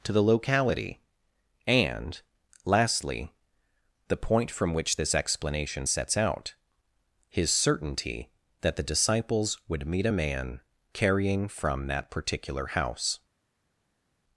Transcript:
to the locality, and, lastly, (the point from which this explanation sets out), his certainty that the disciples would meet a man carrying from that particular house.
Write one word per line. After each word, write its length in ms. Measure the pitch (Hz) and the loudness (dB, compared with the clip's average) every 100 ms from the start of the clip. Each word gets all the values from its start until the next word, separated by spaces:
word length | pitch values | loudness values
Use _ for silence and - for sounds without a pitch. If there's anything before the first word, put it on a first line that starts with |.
to 80 | - | 2
the 120 | 104 | 4
locality, 760 | 104 117 - 135 127 113 98 - _ _ _ _ _ _ - | 6 4 4 2 2 0 -4 -12 _ _ _ _ _ _ 2
and, 540 | 127 80 55 64 - _ _ _ _ | 4 2 -2 -8 -10 _ _ _ _
lastly, 680 | 90 101 117 - 73 60 - _ _ _ _ _ _ _ _ | 4 4 4 0 -2 -6 -8 _ _ _ _ _ _ _ _
(the 100 | - | -4
point 320 | - 113 117 | 2 2 0
from 240 | - 92 | -2 0
which 220 | 80 78 | 0 -2
this 180 | - 78 | -2 0
explanation 760 | 78 - - 78 73 71 - 67 | 0 0 -4 -2 -2 -4 -4 -4
sets 300 | - 64 104 | -4 -2 0
out), 380 | 107 - - - _ _ _ _ _ _ _ | 0 -2 -8 -16 _ _ _ _ _ _ _
his 240 | - 80 | -2 0
certainty 800 | - - 147 76 67 65 57 - _ _ _ | 2 2 0 -2 -4 -6 -8 -10 _ _ _
that 140 | 80 - | 0 0
the 80 | |
disciples 760 | 76 78 - 110 - 110 107 - - | -2 0 2 0 2 0 0 -4 -4
would 200 | 78 71 | -4 0
meet 180 | 90 110 | 0 2
a 60 | |
man 520 | 101 76 67 65 60 _ _ _ | 2 0 -2 -4 -8 _ _ _
carrying 540 | - 101 98 98 98 101 | 0 2 4 2 0 -2
from 400 | - 76 67 69 | -2 -2 0 -2
that 240 | 69 - | -4 -4
particular 560 | 95 - 69 - 67 67 | -6 -4 -6 -4 -6 -2
house. 520 | 90 64 58 - - _ _ _ _ _ _ _ _ _ _ _ | -2 -2 -4 -6 -6 _ _ _ _ _ _ _ _ _ _ _